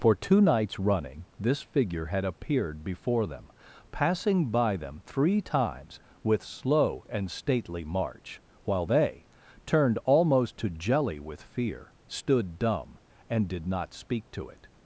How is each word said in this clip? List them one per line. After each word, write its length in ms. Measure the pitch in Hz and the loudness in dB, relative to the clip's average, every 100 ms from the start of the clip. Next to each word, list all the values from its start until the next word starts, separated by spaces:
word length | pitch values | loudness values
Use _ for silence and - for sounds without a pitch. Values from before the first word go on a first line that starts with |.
For 140 | 117 | 4
two 260 | 104 - 202 | 4 4 6
nights 400 | 196 117 104 - | 6 4 0 0
running 460 | 98 95 71 69 87 - | 0 0 -2 -12 -16 -4
this 240 | 107 143 | -2 -2
figure 440 | - 143 107 82 78 | -2 0 0 -2 -2
had 180 | 95 | -2
appeared 640 | 95 90 - 139 87 78 82 | -2 -6 -4 -2 -2 -6 -8
before 400 | 90 - 120 98 | -6 -2 -2 -2
them, 240 | 71 - - - - - | -6 -16 -20 -20 -20 -12
passing 580 | - 147 185 214 190 135 | -2 0 0 0 2 2
by 280 | 117 117 95 | 2 0 -2
them 240 | 71 78 - | -6 -12 -8
three 360 | - 156 208 | 0 2 0
times 580 | - 139 110 64 - - - - | -2 -2 -2 -6 -16 -20 -20 -6
with 180 | 113 107 | 0 0
slow 640 | - - 131 151 120 65 - | 0 -8 0 2 2 0 -6
and 200 | 107 95 | -6 -4
stately 540 | - - 127 - 85 | -4 -2 -2 -2 -8
march, 560 | 78 92 76 - - - _ - | -4 -2 -2 -6 -18 -20 _ -10
while 220 | - 95 | -2 -2
they, 420 | 87 135 120 - - - - - | 2 2 2 -4 -20 -20 -20 -20
turned 320 | - 160 135 104 | 0 2 4 2
almost 500 | - 147 175 131 120 - | 4 4 6 2 0 -4
to 120 | 104 | -6
jelly 500 | 80 87 139 135 76 | -4 0 0 0 -6
with 220 | 76 76 | -10 -14
fear, 520 | - - 120 64 - _ - | -10 -4 -4 -6 -14 _ -16
stood 520 | - - 131 95 85 | -10 0 0 0 -2
dumb, 400 | 117 92 58 - _ - - | -2 -2 -6 -18 _ -20 -4
and 220 | 113 95 | -2 0
did 160 | 87 | -2
not 300 | 82 92 82 | -2 -4 -4
speak 340 | - - 117 - | -12 -6 -6 -6
to 160 | - 64 | -10 -10
it. 180 | - - _ | -14 -20 _